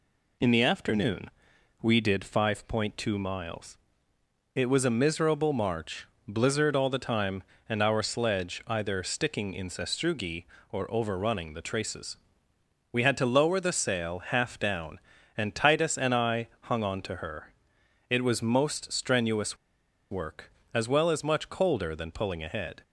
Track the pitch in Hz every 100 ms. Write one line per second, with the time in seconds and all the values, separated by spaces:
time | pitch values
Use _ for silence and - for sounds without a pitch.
0 | _ _ _ _ 123 117 127 190 - -
1 | 156 87 - _ _ _ _ _ 113 113
2 | 110 98 - 110 107 104 - 113 107 -
3 | - 101 95 95 85 - - - _ _
4 | _ _ _ _ _ - 123 139 127 117
5 | 147 160 160 151 151 131 101 82 - -
6 | - _ - 104 131 143 151 139 135 131
7 | - 110 98 95 - _ - 110 107 110
8 | 107 - 117 95 90 - - 110 104 98
9 | 90 - - - 101 92 92 - 90 -
10 | 165 147 90 82 - - _ 101 - 113
11 | 107 92 107 104 82 78 - 113 107 -
12 | - - _ _ _ _ _ _ _ 120
13 | 127 131 127 127 156 190 175 - - 92
14 | 85 90 - 127 120 - 104 92 80 80
15 | _ - _ - 104 - 147 156 160 -
16 | 131 123 117 117 117 _ - 120 104 95
17 | - 98 85 78 - _ _ _ _ _
18 | _ 123 123 113 113 127 151 - - -
19 | - 123 113 107 101 - _ _ _ _
20 | _ 95 80 - - _ _ 117 113 143
21 | 170 151 147 151 - - 190 123 85 78
22 | 80 - 104 85 80 110 85 - _